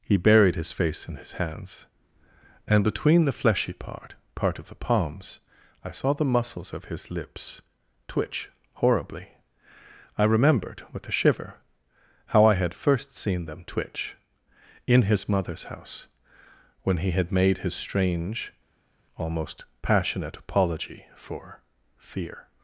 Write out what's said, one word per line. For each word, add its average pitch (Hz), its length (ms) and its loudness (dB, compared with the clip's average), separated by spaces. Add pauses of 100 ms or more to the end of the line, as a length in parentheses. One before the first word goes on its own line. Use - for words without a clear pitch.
He 101 160 2
buried 104 380 6
his 82 160 -4
face - 360 -2
in 73 100 -8
his - 180 -14
hands, 90 520 -8 (800)
and 107 180 4
between 156 420 4
the 135 60 0
fleshy - 420 0
part - 420 -12 (180)
part 92 240 -2
of - 100 -14
the - 80 -16
palms 90 640 -2 (440)
I 90 80 -8
saw 139 220 -2
the 147 160 0
muscles 117 420 -2
of 82 140 -10
his - 240 -8
lips - 520 -8 (460)
twitch - 420 -4 (240)
horribly. 87 580 0 (880)
I 104 60 4
remembered, 110 680 2
with - 160 -10
a - 40 -4
shiver, - 440 0 (720)
how 110 160 6
I 107 100 6
had 90 200 0
first - 420 -2
seen 90 300 -2
them 82 180 -12
twitch, - 520 -6 (720)
in 120 160 6
his 101 240 2
mother's 95 360 -2
house, - 440 -14 (760)
when 92 160 0
he 90 140 0
had 87 200 0
made 95 260 4
his - 160 -4
strange, 92 800 -4 (640)
almost 82 480 -6 (160)
passionate 90 560 0
apology 85 680 -2 (100)
for - 480 -12 (340)
fear. - 520 -10 (140)